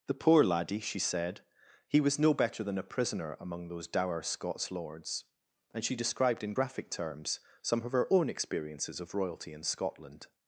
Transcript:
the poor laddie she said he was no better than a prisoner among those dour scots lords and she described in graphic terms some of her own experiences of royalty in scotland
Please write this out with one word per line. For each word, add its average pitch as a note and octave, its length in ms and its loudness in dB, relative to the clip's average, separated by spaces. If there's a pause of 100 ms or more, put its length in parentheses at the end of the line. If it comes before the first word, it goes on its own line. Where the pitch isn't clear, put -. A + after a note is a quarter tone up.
the - 80 -2
poor D#3+ 280 8
laddie F2+ 360 2
she - 180 -6
said F2 440 -2 (460)
he D3+ 140 6
was C#3+ 160 2
no D3+ 160 6
better A2+ 300 0
than G2 160 0
a F#2 100 -8
prisoner F2+ 500 -2
among F2 280 -6
those E2+ 200 -6
dour F2+ 360 0
scots - 480 -4
lords E2 540 -8 (500)
and A2+ 100 -2
she B2+ 100 -2
described A#2+ 480 0
in G#2 120 -4
graphic - 360 -2
terms D#2 520 -6 (220)
some A#2 200 0
of A#2+ 80 -6
her B2+ 180 2
own F3 200 4
experiences D#2 720 -6
of F2 120 -8
royalty F2 400 -4
in D#2 120 -12
scotland D#2 640 -6 (180)